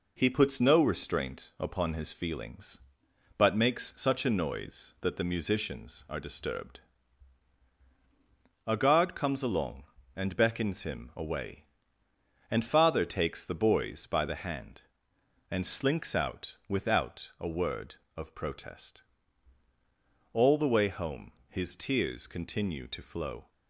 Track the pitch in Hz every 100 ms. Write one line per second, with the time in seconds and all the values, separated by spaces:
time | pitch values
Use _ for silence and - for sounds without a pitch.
0 | _ - 127 127 139 - 123 165 135 87
1 | - 82 65 - - _ 82 - 82 80
2 | 78 - 85 73 55 76 - - - _
3 | _ _ _ - 101 101 120 120 - -
4 | 131 127 131 101 76 53 52 - - _
5 | 90 - 87 87 80 107 - 62 55 -
6 | - 76 73 - 78 50 50 - _ _
7 | _ _ - _ _ _ _ _ _ _
8 | _ _ _ _ _ _ - 110 135 160
9 | 180 - 139 135 131 87 65 65 - -
10 | _ - 95 90 113 110 107 90 82 60
11 | 62 - 78 76 55 - _ _ _ _
12 | _ _ _ _ _ 113 113 151 165 131
13 | 85 - 85 - - 85 110 90 55 -
14 | - 80 76 76 90 73 52 - _ _
15 | _ _ _ _ _ 92 90 - 135 160
16 | - 90 71 - - - _ 98 - 104
17 | 62 - - _ 87 82 82 58 53 -
18 | _ - 80 - 76 67 - - - -
19 | _ _ _ _ _ _ _ _ _ _
20 | _ _ _ 113 127 151 147 113 101 92
21 | 82 64 55 _ _ - 90 - - 135
22 | 76 62 - 90 82 - 104 73 62 -
23 | - 85 73 60 - _